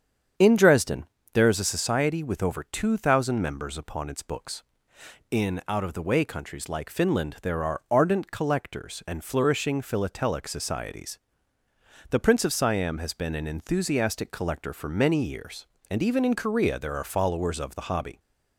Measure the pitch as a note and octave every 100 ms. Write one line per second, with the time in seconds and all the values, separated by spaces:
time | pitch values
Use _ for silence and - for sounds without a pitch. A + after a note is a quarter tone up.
0 | _ _ _ _ G3 A3+ F#3 C3+ - C#2
1 | - _ _ A2+ A2+ F#2+ G2 F2 - A#2+
2 | D3 D#3+ C#3+ F#2+ F#2 D2+ - - G#3+ A3
3 | D3 C3+ B2 A#2+ E2 C#2+ C#2+ D2 - D#2
4 | D2 C#2+ - C#2+ - - _ _ _ -
5 | - - _ A2+ G2+ F2+ - G#2 F#2+ F2+
6 | E2 C#3+ D#3 E2 C#2+ C#2+ - D#2 - -
7 | F3+ A#2+ D#2 - F#2 E2 D#2 D2+ _ A#2+
8 | E3+ G3 - - D3+ C#3+ - - - -
9 | - E2 - C3 C#3 C#3+ D3 C#3 - G#2+
10 | G2 - B2+ D2 - - - C2 A1 G1+
11 | - - _ _ _ _ _ _ _ -
12 | - B2+ - A#3+ E3 - B2 G#2 F2 D#2+
13 | E2+ - E2 D#2 D#2 D#2+ - F3+ F3 C#3
14 | A2 - - - E2+ D#2+ - - D2+ E2+
15 | C#3+ D#3+ G#2 C2 - - - _ _ D3
16 | G#3+ B3+ B3+ A#3+ A3 A3+ C3+ C2 D2+ C#2+
17 | - G2 F#2+ E2+ F2 D#2+ C#2 - - F2
18 | - - _ _ _